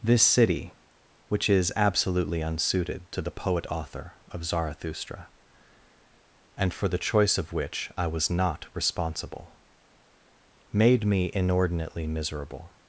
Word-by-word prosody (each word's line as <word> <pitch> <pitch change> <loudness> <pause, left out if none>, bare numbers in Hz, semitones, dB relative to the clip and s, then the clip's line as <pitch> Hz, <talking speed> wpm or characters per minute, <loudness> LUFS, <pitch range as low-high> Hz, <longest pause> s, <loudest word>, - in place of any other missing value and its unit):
This 115 0 +6
city, - - +5 0.5
which 105 - 0
is 95 -4 +4
absolutely 90 -5 +1
unsuited 85 +3 -1
to - - -4
the - - -5
poet 90 -2 -3
author - - -8 0.2
of 85 - -8
Zarathustra, 80 -1 -5 1.3
and 95 -2 0
for 100 - -1
the 90 - -1
choice 105 +2 +3
of - - -5
which - - -4
I 90 - -1
was 80 0 +1
not 90 -2 -1
responsible, 80 -2 -4 1.1
made 110 +1 +5
me 95 -3 +2
inordinately 90 -4 -1
miserable. 75 -2 -6
90 Hz, 120 wpm, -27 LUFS, 80-95 Hz, 1.3 s, This